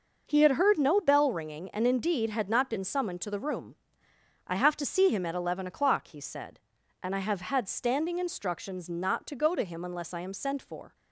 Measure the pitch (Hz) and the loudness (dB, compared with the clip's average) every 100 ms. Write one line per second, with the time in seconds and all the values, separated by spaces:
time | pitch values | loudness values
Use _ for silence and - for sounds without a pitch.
0 | _ _ _ 294 302 254 392 359 269 403 | _ _ _ 6 6 6 4 6 4 4
1 | 311 285 294 180 156 151 185 - 240 254 | 6 4 4 0 -4 -8 -6 0 2 2
2 | 269 302 220 214 190 226 269 196 190 285 | 2 0 0 -2 0 0 0 -4 -2 -2
3 | 226 180 214 196 277 208 110 - _ _ | -2 -4 -6 -4 -2 -4 -6 -18 _ _
4 | _ _ _ _ - 190 269 - - - | _ _ _ _ -6 2 2 2 -4 2
5 | 381 208 175 175 175 180 185 - 285 156 | 4 4 0 -2 -2 -2 -4 0 0 0
6 | - 151 - 147 87 - _ _ _ _ | -2 -14 -10 -10 -10 -14 _ _ _ _
7 | 185 196 196 196 175 262 202 - 240 269 | -6 -4 -2 -4 -2 -2 -2 -4 0 0
8 | 320 349 359 - 190 170 - 185 170 170 | 0 -2 -4 -2 -4 -4 -6 -8 -4 -2
9 | 185 220 - 247 302 349 185 170 180 175 | 0 -2 -4 0 0 2 -4 -4 -6 -6
10 | 170 170 185 196 277 277 - 156 - _ | -6 -6 -8 -6 -4 -6 -8 -14 -14 _
11 | _ | _